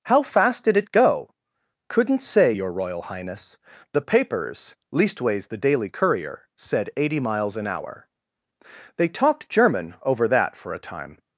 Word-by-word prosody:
"How 270 +5 +5
fast 250 -2 +2
did 220 -2 +3
it 205 0 +1
go?" - - +4 0.6
"Couldn't 265 +3 +1
say, 215 - +5
your 95 -4 -2
Royal 90 -1 -5
Highness. 90 +1 -11 0.3
The 145 - +1
papers, 270 - -2 0.2
leastways 105 - 0
the 110 - -8
Daily 130 -4 +1
Courier, - - -2
said - - -3
eighty 150 +1 0
miles 105 -4 -3
an 105 -1 -5
hour." 95 - -8 0.9
They 170 0 +1
talked 290 - 0
German 90 - +2
over 120 -4 +1
that - - +2
for - - -11
a - - -8
time. - - -13
140 Hz, 155 wpm, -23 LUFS, -, 0.9 s, How